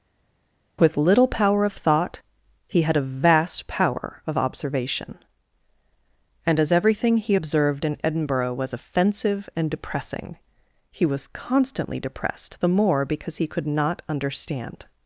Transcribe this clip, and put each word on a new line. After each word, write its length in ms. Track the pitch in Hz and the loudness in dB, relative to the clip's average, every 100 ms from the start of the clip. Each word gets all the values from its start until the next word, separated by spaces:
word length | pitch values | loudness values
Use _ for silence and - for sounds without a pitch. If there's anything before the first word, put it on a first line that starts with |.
| _ _ _ _ _ _ _ - | _ _ _ _ _ _ _ 2
With 160 | 160 - | 2 4
little 320 | 156 214 254 | 4 4 4
power 380 | - 202 202 208 | 2 2 2 0
of 80 | |
thought, 480 | - - 151 180 - _ _ _ _ _ | 0 2 2 0 -8 _ _ _ _ _
he 180 | 175 | 0
had 120 | 156 151 | 2 0
a 160 | 135 | 0
vast 560 | 131 165 160 170 - - | 2 4 4 2 -8 -10
power 540 | - 170 - - - - | -2 0 0 -8 -8 -4
of 120 | 143 | -2
observation; 800 | 127 - 143 139 123 - - - _ _ _ _ _ _ _ _ _ _ _ _ - | -2 -4 -4 -4 -4 -6 -8 -14 _ _ _ _ _ _ _ _ _ _ _ _ 0
and 120 | 160 | 2
as 140 | 156 | 4
everything 460 | 175 214 214 233 226 | 4 4 2 2 2
he 180 | 214 | 2
observed 500 | 196 156 156 147 143 | 0 2 2 2 2
in 140 | 151 147 | -2 -2
Edinburgh 500 | 156 156 147 131 123 | -2 -2 0 0 0
was 220 | 127 131 | -2 -4
offensive 760 | 117 - - 190 202 208 202 - - | -6 -2 2 2 2 -2 -2 -4 -4
and 140 | 160 | -2
depressing, 680 | - - 139 - - - 175 _ _ _ _ _ | -4 -6 -6 -6 -10 -10 -14 _ _ _ _ _
he 160 | - 160 | -2 0
was 200 | 139 - | 0 -6
constantly 720 | - - 262 262 - - 127 | -14 0 0 0 -2 -6 -6
depressed 600 | - - - - - - | -8 -6 -6 -6 -16 -2
the 80 | 175 | 2
more 380 | 185 214 139 139 | 2 4 2 0
because 300 | 151 - - | -4 -6 -4
he 100 | 156 | -4
could 180 | - | -2
not 380 | 151 147 147 170 - | -2 -2 -2 -4 -6
understand. 800 | 147 139 - - 139 117 - - _ | -4 -4 -4 -6 -6 -6 -12 -20 _